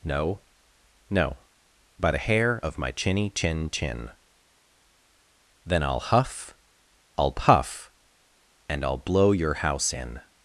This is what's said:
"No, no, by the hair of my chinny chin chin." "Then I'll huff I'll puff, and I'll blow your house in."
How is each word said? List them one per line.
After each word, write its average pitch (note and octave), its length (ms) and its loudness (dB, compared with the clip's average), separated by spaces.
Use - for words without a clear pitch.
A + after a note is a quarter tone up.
"No, D#2 380 -2
no, D#2 280 0
by E2 120 2
the D#2 100 0
hair A2+ 440 0
of D#2 160 -6
my C2 140 -4
chinny G2+ 380 0
chin D#2+ 400 -2
chin." A#1 400 -6
"Then E2+ 180 0
I'll C2+ 180 -2
huff - 560 0
I'll C#2+ 140 2
puff, - 600 2
and C#2+ 160 -4
I'll C2+ 140 -2
blow F#2+ 340 4
your D#2+ 220 0
house C#2+ 400 -2
in." B1 260 -10